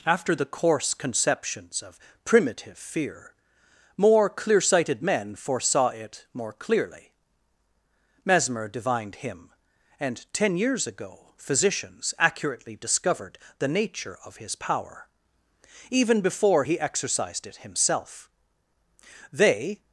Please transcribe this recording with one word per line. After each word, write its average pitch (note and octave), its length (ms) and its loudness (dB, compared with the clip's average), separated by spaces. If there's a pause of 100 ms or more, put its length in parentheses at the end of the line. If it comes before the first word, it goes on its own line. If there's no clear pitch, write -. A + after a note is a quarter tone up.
After F3 280 2
the C#3+ 140 0
coarse - 460 0
conceptions - 880 -4
of F#2+ 180 -20 (260)
primitive C3+ 520 2
fear, - 560 -10 (640)
more G#3+ 320 6
clear G#3 320 2
sighted D3+ 420 2
men A2 320 -2
foresaw B2+ 540 0
it A2 440 -12
more A2+ 200 -10
clearly. G2 580 -4 (1120)
Mesmer B2+ 420 2
divined A2 480 -4
him, F2 360 -14 (480)
and B2+ 340 -8
ten G3+ 240 0
years A#3 300 -2
ago G2+ 500 -16
physicians A#2+ 800 -2
accurately C#3+ 580 -2
discovered A2 600 -4 (220)
the C#3 80 -2
nature D#3+ 580 -6
of - 120 -18
his G#2+ 180 -10
power, - 520 -6 (840)
even A#3+ 300 4
before F3+ 420 4
he D3 180 0
exercised A#2+ 680 -4
it G#2 120 -16
himself. - 720 -4 (1040)
They D3+ 480 2 (120)